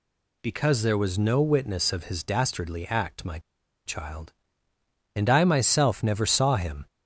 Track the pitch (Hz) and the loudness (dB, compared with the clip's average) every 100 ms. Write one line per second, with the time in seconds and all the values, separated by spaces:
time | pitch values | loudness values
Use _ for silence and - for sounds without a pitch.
0 | _ _ _ _ 120 - 147 127 113 107 | _ _ _ _ -8 -2 0 2 2 2
1 | 101 92 104 127 151 143 127 92 - 90 | 2 2 2 2 4 2 0 -2 -2 -4
2 | - 90 - 101 131 - - 85 85 113 | -6 -8 -4 -2 -2 -4 -6 -6 -4 -4
3 | 98 - 87 82 _ _ _ _ - - | -4 -8 -10 -10 _ _ _ _ -10 -10
4 | 78 78 80 _ _ _ _ _ _ _ | -8 -12 -14 _ _ _ _ _ _ _
5 | _ 104 104 135 180 147 117 - 139 - | _ -2 2 4 4 4 2 2 2 2
6 | 110 104 107 - 135 123 82 71 69 _ | -2 0 0 2 2 0 -2 -8 -12 _